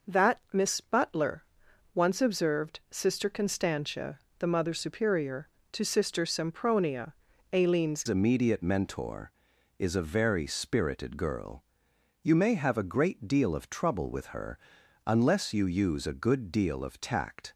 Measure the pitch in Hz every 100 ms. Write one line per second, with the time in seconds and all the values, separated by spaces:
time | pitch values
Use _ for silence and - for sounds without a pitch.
0 | - 185 202 - _ 190 196 - _ 226
1 | - 160 143 156 _ _ - _ _ 180
2 | 175 190 262 190 160 151 156 - _ -
3 | 190 - 202 - 202 - 180 151 147 -
4 | - 147 _ _ 175 170 165 165 160 -
5 | 220 180 139 131 - _ _ - 208 220
6 | 196 - 170 - 160 - 240 220 165 127
7 | 117 - _ _ _ 185 180 175 160 151
8 | - 95 107 127 120 104 85 98 95 -
9 | 58 52 53 _ _ _ _ _ 92 92
10 | 78 104 113 95 73 - - 120 76 65
11 | 65 - 80 60 50 53 _ _ _ _
12 | _ _ - 165 208 208 139 113 92 113
13 | 170 - 101 139 110 73 - - 170 104
14 | 65 65 - 53 52 - - - _ _
15 | - 113 127 196 - 104 95 87 98 71
16 | 78 69 110 135 101 110 90 67 65 -
17 | - 110 57 - -